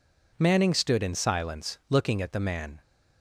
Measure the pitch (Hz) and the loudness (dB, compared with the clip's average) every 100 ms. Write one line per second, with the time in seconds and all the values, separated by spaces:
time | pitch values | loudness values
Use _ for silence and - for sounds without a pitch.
0 | _ _ _ _ 165 185 190 165 - 117 | _ _ _ _ 2 4 4 2 0 0
1 | 98 87 120 90 82 78 - - _ 135 | 0 -2 0 0 -2 -6 -10 -12 _ 0
2 | 131 104 90 104 98 85 76 76 _ _ | 2 -2 -2 -2 -2 -4 -8 -14 _ _
3 | _ _ | _ _